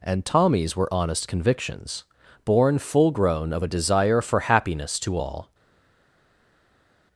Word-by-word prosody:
And 95 0 -4
Tommy's 150 - +2
were 95 0 -2
honest 85 -3 -2
convictions, 90 -3 -3 0.4
born 130 +6 +3
full 150 +4 +3
grown 80 - -1
of 85 +3 -4
a 90 - -2
desire 95 +6 +1
for - - -1
happiness 90 -10 0
to - - -4
all. - - -7
95 Hz, 125 wpm, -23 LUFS, 85-115 Hz, 0.4 s, born